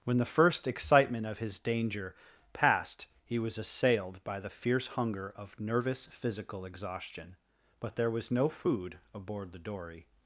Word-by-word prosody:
When 125 0 +2
the 120 - +3
first 160 +2 +5
excitement 125 -3 +5
of 110 -1 -7
his 105 -4 -4
danger 115 -5 -2 0.4
passed - - +3 0.2
he 120 - -2
was 115 -1 -3
assailed 105 -5 +2
by 100 0 -5
the 105 +1 -8
fierce 125 +4 0
hunger 105 -5 -3
of 100 -1 -14
nervous 120 +4 -1
physical 105 -4 -6
exhaustion, 90 -1 -9 0.4
but - - -8
there 115 -1 +2
was 115 +1 -3
no 130 +5 +4
food 90 - -2 0.2
aboard 100 -2 -9
the 95 - -15
dory. 85 -3 -10
110 Hz, 160 wpm, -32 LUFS, 95-120 Hz, 0.4 s, first